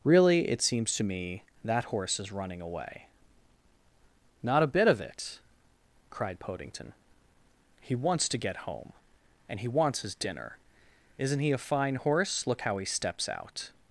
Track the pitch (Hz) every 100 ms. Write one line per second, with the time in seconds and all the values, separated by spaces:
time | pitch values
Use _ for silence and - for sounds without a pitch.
0 | 135 175 180 170 - - - 120 113 -
1 | 104 92 90 92 - _ 107 117 - 110
2 | 92 - 98 98 95 87 85 85 62 -
3 | - _ - _ _ _ _ _ _ _
4 | - _ _ _ 143 143 156 170 220 104
5 | 78 - - - _ _ _ _ _ _
6 | _ - 104 92 - 92 - - - -
7 | _ - _ _ _ _ _ _ - 123
8 | 151 170 - 120 101 92 - 64 - -
9 | _ _ _ _ - 101 120 135 151 -
10 | 104 - 101 73 57 - _ _ - _
11 | _ - 135 143 147 131 - 143 139 131
12 | 151 156 202 - - 120 - 98 95 -
13 | 92 - - 50 - - - _ _